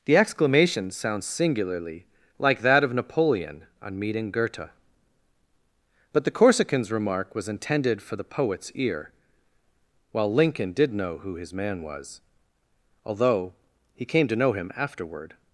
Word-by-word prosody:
The 145 - +6
exclamation 160 - +4
sounds 105 0 -4
singularly 90 - -2 0.3
like 135 -6 +3
that 135 +4 +7
of 135 -4 0
Napoleon 105 - -1 0.2
on 95 -1 -10
meeting 110 0 -4
Goethe. 115 0 -3 1.4
But 150 - +2
the - - 0
Corsican's 215 - +4
remark 95 -3 -3
was 110 -2 -5
intended 115 +1 -1
for - - -9
the - - -8
poet's - - -4
ear, - - -4 1.0
while 105 -2 -1
Lincoln 150 - +2
did 140 +3 +2
know 90 -5 -5
who 95 -3 -10
his 85 0 -12
man 95 -2 -5
was, 75 -2 -12 0.8
although 110 -4 0 0.4
he 125 - -9
came 160 +4 +3
to 110 - -1
know 130 +1 +3
him - - -7
afterward. - - -7
110 Hz, 140 wpm, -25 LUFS, 95-140 Hz, 1.4 s, that